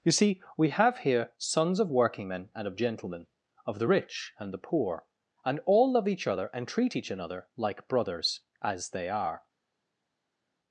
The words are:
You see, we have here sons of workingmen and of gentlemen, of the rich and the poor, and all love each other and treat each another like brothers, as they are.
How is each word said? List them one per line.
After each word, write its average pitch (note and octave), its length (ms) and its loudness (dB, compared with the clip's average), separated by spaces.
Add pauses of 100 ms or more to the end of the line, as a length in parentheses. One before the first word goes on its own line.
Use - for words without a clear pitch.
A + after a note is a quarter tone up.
You E3+ 80 6
see, G3+ 300 4 (160)
we D#3+ 120 4
have A#3 300 4
here A#2+ 380 2
sons F3 420 0
of G#3+ 100 0
workingmen G#2 640 0
and G#2+ 120 -8
of F#2 100 -6
gentlemen, G#2 500 -4 (400)
of G#2+ 120 -6
the A2+ 100 0
rich - 520 -2
and G2 160 -8
the F#2+ 40 -10
poor, G2+ 480 -2 (380)
and C#3 220 -2
all A#3+ 260 6
love A3 160 2
each G3+ 200 -2
other F#2+ 260 -2
and A#2+ 140 -6
treat B3 280 0
each B2 140 -4
another F2+ 380 -6 (100)
like G#2 320 -4
brothers, F#2+ 520 -2 (220)
as F#2+ 280 -4
they F2+ 180 -4
are. F#2 340 -4 (1300)